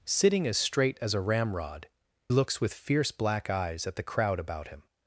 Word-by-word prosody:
Sitting 200 -3 +4
as - - 0
straight 135 -1 +2
as 110 -2 -1
a 100 - 0
ramrod, 95 -8 -2 0.4
looks 135 +2 +2
with 115 - 0
fierce 145 -4 0
black 105 -2 -2
eyes 85 -4 -2
at 95 - -7
the - - -4
crowd 100 -5 0
about 80 -3 -8
him. 70 +1 -17
105 Hz, 190 wpm, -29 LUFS, 85-125 Hz, 0.4 s, Sitting